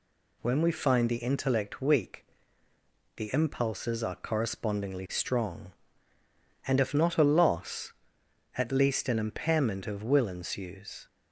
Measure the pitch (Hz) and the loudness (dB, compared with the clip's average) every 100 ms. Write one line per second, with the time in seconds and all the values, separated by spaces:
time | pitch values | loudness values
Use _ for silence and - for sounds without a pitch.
0 | _ _ _ _ 120 135 170 - 139 123 | _ _ _ _ 0 2 2 2 2 4
1 | 117 120 120 139 139 113 101 - 135 143 | 4 0 0 0 2 0 0 -4 2 2
2 | 90 - _ _ _ _ _ _ _ _ | 2 -16 _ _ _ _ _ _ _ _
3 | _ - 107 143 156 - 117 107 - 113 | _ -10 -2 0 0 0 -4 -2 -4 -2
4 | 107 90 - 110 113 - 113 104 98 92 | -4 -4 -4 -2 -2 -2 -2 -2 -4 -6
5 | 95 - - 123 107 87 92 _ _ _ | -6 -6 -2 0 -2 -6 -14 _ _ _
6 | _ _ _ _ _ _ - 135 131 143 | _ _ _ _ _ _ 0 2 2 2
7 | 170 - 147 156 160 85 - - - _ | 2 4 4 6 4 2 -6 -12 -12 _
8 | _ _ _ _ _ - 117 131 139 131 | _ _ _ _ _ -4 -2 2 2 2
9 | - 113 110 - - 160 127 98 101 101 | -2 0 -2 -4 0 2 2 -2 -6 -6
10 | 110 139 107 90 87 - 92 92 101 - | 2 2 2 -4 -8 -8 -10 -12 -14 -16
11 | - _ _ | -20 _ _